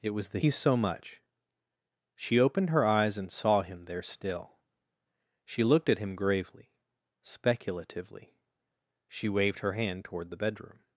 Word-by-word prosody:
It 105 -1 -3
was 105 -1 -5
the - - -4
you 150 - +6
so 140 -1 +3
much" 100 -8 -3 0.9
She 120 - +1
opened 170 +8 +4
her 155 -3 +5
eyes 105 -1 +3
and 95 -3 -8
saw 105 0 +3
him 90 -2 -12
there 90 0 -7
still. - - -8 0.9
She 120 - -1
looked 155 +7 +5
at - - +3
him 100 -3 -6
gravely, 100 -1 -2 0.5
speculatively. 100 -8 -5 0.7
She 110 - -5
waved 100 -1 +1
her 100 -2 -2
hand 95 -4 -3
toward 85 0 -9
the - - -11
bedroom. 105 -1 -5
105 Hz, 155 wpm, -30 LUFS, 95-115 Hz, 0.9 s, you